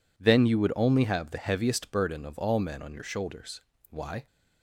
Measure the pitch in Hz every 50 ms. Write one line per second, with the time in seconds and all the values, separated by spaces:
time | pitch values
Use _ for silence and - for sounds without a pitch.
0 | _ _ _ _ 92 110 113 123 123 117 113 110 104 98 - - 113 131 131 131
1 | 127 104 98 87 82 - - - - - 98 95 110 123 123 - - - - 101
2 | 95 87 80 76 71 73 78 - 92 107 113 110 98 82 73 69 73 73 76 71
3 | - - - 101 98 85 - - - - - - _ _ _ _ _ _ - 78
4 | 73 71 - 135 - _ _ _ _ _ _ _